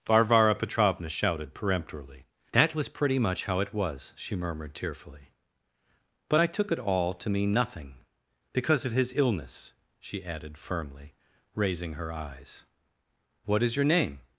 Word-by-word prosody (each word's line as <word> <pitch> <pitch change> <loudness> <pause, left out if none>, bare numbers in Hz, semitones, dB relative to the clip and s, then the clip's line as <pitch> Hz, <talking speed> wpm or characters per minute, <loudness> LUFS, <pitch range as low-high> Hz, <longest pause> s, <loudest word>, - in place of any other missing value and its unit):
Varvara 110 -1 +6
Petrovna 95 -8 +1
shouted 80 -2 -1
peremptorily. 75 - -4 0.3
"That 160 0 +6
was 150 -2 -2
pretty 135 -2 +1
much 95 -7 0
how 95 -2 0
it 100 +1 -2
was," 90 -10 -4
she - - -6
murmured 80 -4 -6
tearfully. 70 -2 -9 1.0
"But 155 - +5
I 170 - +6
took 205 +4 -2
it - - +1
all 95 -5 0
to 95 - -6
mean 100 0 +1
nothing, 100 - -1 0.6
because 135 +2 +2
of 125 - -1
his 130 +1 +1
illness," 100 - -1 0.3
she - - -8
added 75 -3 -9
firmly, 75 -4 -8 0.4
raising 90 -6 -1
her 80 0 -6
eyes. 70 -3 -10 0.8
"What 105 +3 +2
is 120 -1 +2
your 140 - +3
name?" 150 - +3
95 Hz, 150 wpm, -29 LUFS, 75-120 Hz, 1.0 s, Varvara